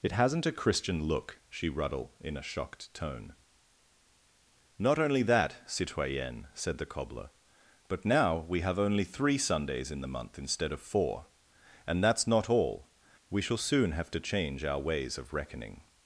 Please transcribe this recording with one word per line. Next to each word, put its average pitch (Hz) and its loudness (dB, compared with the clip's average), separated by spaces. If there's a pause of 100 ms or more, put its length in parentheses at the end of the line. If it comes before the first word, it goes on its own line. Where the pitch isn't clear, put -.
"It 107 0
hasn't 135 4
a 160 2
Christian 92 0
look!" 78 -2
she - -4
ruddle 69 -2
in - -6
a 67 -6
shocked - -8
tone. 62 -8 (1400)
"Not 131 4
only 143 4
that, 110 4
citoyenne," 67 -4
said - -4
the 80 -4
cobbler, - -8 (580)
"but 92 -4
now 95 4
we 85 0
have 92 0
only 101 2
three 139 0
Sundays 69 -2
in 71 -6
the 65 -6
month 62 -8
instead 71 -4
of 76 -6
four. 73 0 (580)
And 90 2
that's 113 4
not 113 2
all; 80 2 (400)
we 101 0
shall 117 -2
soon 127 2
have 82 -4
to 85 -4
change 76 -2
our 71 0
ways 69 -2
of 65 -12
reckoning. 60 -8 (220)